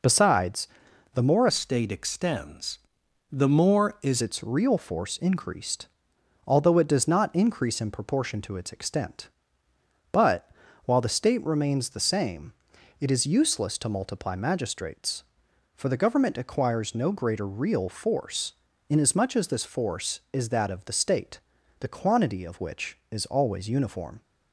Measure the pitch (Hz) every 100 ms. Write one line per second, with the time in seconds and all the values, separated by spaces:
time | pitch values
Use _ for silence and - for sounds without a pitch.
0 | 131 - 202 110 90 - - - _ _
1 | _ - 123 190 247 - - 123 107 98
2 | - - 180 120 76 73 - - _ _
3 | _ _ _ 139 139 147 180 208 208 -
4 | 135 123 117 - - 131 254 220 - 82
5 | 90 - 180 180 - - - - - _
6 | _ _ _ _ - 139 165 170 151 143
7 | - 175 220 170 226 - 120 - 107 -
8 | 101 135 127 107 - 92 - - - 151
9 | 104 - - _ _ _ _ _ _ _
10 | _ 196 190 90 _ - - - - 123
11 | 117 - 214 247 - 151 143 139 120 107
12 | - 190 127 80 73 _ _ _ - _
13 | 135 131 139 214 320 - 98 - 113 101
14 | 98 98 98 92 123 185 107 - 82 -
15 | - - _ _ _ _ _ _ 135 -
16 | 214 277 262 - - - 123 117 107 113
17 | 147 202 120 107 101 98 170 165 92 -
18 | 220 - - - - _ _ _ _ 151
19 | 139 185 254 247 190 127 - - 110 85
20 | - - _ 135 117 117 101 95 - -
21 | - 156 - - _ _ _ _ - -
22 | 185 233 156 95 85 92 85 - - -
23 | _ 113 - 139 131 92 101 131 120 -
24 | 82 110 _ _ _